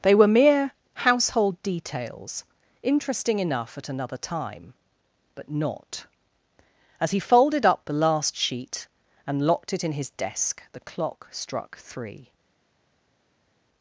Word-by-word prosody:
They 195 +1 +8
were 215 0 +9
mere 275 +4 +6 0.2
household 230 -6 +3
details, 180 -5 -6 0.4
interesting 265 -5 0
enough 135 - -3
at 140 - -10
another 130 -2 -6
time; - - -8 0.6
but - - -15
not. 150 0 -5 0.9
As 165 - 0
he 200 - +1
folded 255 +3 +5
up 185 - +4
the 150 - -6
last 155 0 +2
sheet, 125 0 -3 0.4
and 140 +1 -1
locked 170 +4 +1
it 185 -1 -2
in 165 - -1
his 145 -3 -6
desk, - - -3
the - - -15
clock - - -7
struck - - -8
three. - - -13
185 Hz, 125 wpm, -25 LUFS, 145-240 Hz, 0.9 s, were